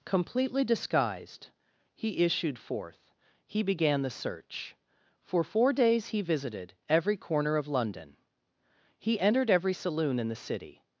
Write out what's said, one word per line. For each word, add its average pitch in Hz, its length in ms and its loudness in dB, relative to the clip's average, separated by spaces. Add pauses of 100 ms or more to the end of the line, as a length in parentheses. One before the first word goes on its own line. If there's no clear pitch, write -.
Completely 240 580 0
disguised, 123 840 -2 (440)
he 185 300 -2
issued 165 340 -2
forth. - 540 -10 (340)
He - 160 -2
began 160 400 2
the 135 80 -2
search. - 680 -8 (460)
For 170 220 0
four 240 300 2
days 233 340 2
he 214 140 -2
visited 135 520 -4 (160)
every 165 260 2
corner 151 400 0
of 147 120 0
London. 101 500 -2 (800)
He 226 220 -2
entered 226 300 2
every 185 240 4
saloon 151 460 0
in 113 80 -2
the 113 80 -2
city. 90 460 -8 (180)